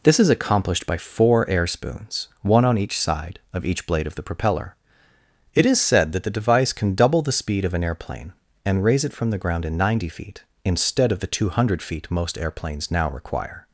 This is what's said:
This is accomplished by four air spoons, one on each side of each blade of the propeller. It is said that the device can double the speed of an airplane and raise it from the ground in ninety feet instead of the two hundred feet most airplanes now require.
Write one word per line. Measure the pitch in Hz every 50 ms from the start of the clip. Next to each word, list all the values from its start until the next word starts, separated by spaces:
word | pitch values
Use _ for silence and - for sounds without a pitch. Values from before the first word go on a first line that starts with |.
| _
This | 151 156 -
is | 220 165
accomplished | 120 - - - 104 101 95 - 87 - -
by | - 82
four | 85 - - - - 113 117 120 113 -
air | - 92 87 85
spoons, | 87 - - - - - 95 107 - - - - _ _ _
one | - 98 107 117 123
on | 123 120 101
each | 101 - -
side | - - - 80 76 78 80 - - _ _ -
of | 92 -
each | - 90 - -
blade | - 85 78 78
of | 76 -
the | - 78
propeller. | - 85 - - 107 92 78 - 90 - _ _ _ _ _ _ _ _ _ _ _ _ _ _ _ _
It | - 160
is | 254 262 -
said | - - 123 101 80 78 80
that | 92 -
the | 104
device | 101 113 104 120 117 127 135 - -
can | - 110 101 95
double | 92 120 131 160 165
the | 147 143
speed | 127 - - - 104 98 95
of | 87 90
an | 85 85
airplane | 82 82 - - - 73 - - 87 - _ _ _ _ _ _
and | 101 95 95 95
raise | 110 131 139 147
it | 143 -
from | - - 117
the | 107
ground | 92 - 87 85 82 82
in | 80 80
ninety | 82 95 104 113 113 92
feet | 82 - - - 104 - - _ _ _ _ _
instead | 98 87 - - - - - 127 117
of | 104 87
the | -
two | - - - 107 95
hundred | - 117 120 117 95 80
feet | - - 82 78 - -
most | 90 85 85 85 -
airplanes | - 82 80 - - - 80 76 76 - -
now | 87 87 80 73
require. | 69 60 _ - - 60 50 - - - - _